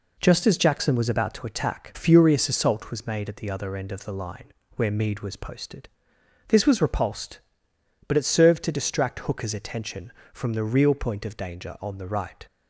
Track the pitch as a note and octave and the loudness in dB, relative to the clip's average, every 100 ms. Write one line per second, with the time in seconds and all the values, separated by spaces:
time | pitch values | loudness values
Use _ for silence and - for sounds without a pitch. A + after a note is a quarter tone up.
0 | _ _ - F3 A#3 F3 D#3+ C#3+ - B2 | _ _ 2 4 4 4 2 2 0 0
1 | A#2 A2+ G2 - A2 - B2+ - - - | 0 0 -2 -6 -12 -4 -6 -6 -16 -4
2 | - E3 D#3+ C#3+ - - C#3 G#2 - A#2 | 6 8 8 4 0 0 0 0 -4 -10
3 | - G#2+ G#2 G2+ G#2 G2 G2+ F#2+ G2 G2 | -6 -6 -6 -8 -8 -6 -6 -6 -8 -10
4 | - F#2+ F2+ - - _ _ - A2 G#2 | -8 -8 -8 -12 -18 _ _ -4 -2 0
5 | A2 G2+ G2+ - - - - - - _ | -2 -2 -8 -10 -12 -12 -14 -16 -18 _
6 | _ _ _ _ - G#3+ D4 A#3+ D3 - | _ _ _ _ 2 4 4 2 2 2
7 | A2 - - - _ _ _ _ _ _ | -2 -4 -14 -18 _ _ _ _ _ _
8 | _ C#3+ - - E3 E3 - D3 - - | _ 0 2 6 6 6 -2 -4 -4 -2
9 | B2+ - - - A2 G#2 - A#2 G#2+ F#2+ | -4 -4 -6 -4 -6 -8 -8 -8 -8 -10
10 | F2+ - - - A#2+ A2 G#2+ B2+ C#3+ C#3 | -14 -20 -20 -6 -4 -2 0 4 4 2
11 | B2 G2+ G#2 - F#2 F2 F2+ - G2+ G2 | -2 -4 -8 -8 -10 -8 -12 -10 -10 -10
12 | F#2 G#2 F2+ - - _ | -6 -6 -6 -14 -20 _